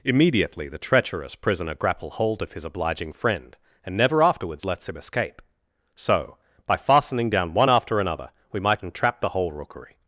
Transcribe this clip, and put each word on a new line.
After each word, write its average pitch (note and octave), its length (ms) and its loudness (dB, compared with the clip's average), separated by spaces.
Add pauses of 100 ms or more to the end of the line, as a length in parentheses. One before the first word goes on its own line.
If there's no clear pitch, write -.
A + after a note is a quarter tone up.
Immediately B2 640 2
the C#2+ 100 -12
treacherous F2+ 580 0
prisoner E2+ 400 -4
grapple F2 360 -4
hold A2 300 -2
of F2 120 -8
his E2 120 -12
obliging D#2+ 480 -6
friend, F2+ 420 -4 (300)
and F#2 100 -8
never C3+ 280 2
afterwards F2+ 420 -2
lets F#2 260 -4
him E2+ 80 -10
escape; - 460 -6 (520)
so, - 420 0 (300)
by F#2+ 100 4
fastening B2+ 540 2
down F2+ 220 2
one B2+ 180 4
after A2+ 320 4
another, D#2+ 300 -4 (220)
we G#2 80 -4
might G#2 220 2
entrap - 380 -2
the G2+ 100 0
whole F2+ 220 -2
rookery." C#2+ 440 -14 (120)